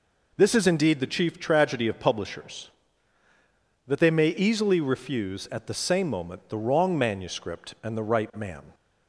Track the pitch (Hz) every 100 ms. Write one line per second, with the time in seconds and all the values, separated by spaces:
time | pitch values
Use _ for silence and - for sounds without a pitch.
0 | _ _ _ - 202 240 185 160 156 147
1 | 131 - 170 - - 156 143 120 113 -
2 | 143 110 95 - - - - _ _ _
3 | _ _ _ _ _ _ _ _ - 139
4 | 165 160 156 175 196 220 208 180 139 131
5 | - 127 98 95 - 113 - 110 - 202
6 | 180 95 85 90 _ 110 113 143 185 160
7 | 120 98 90 - 92 85 - - 110 113
8 | 107 113 110 104 101 76 73 _ _ _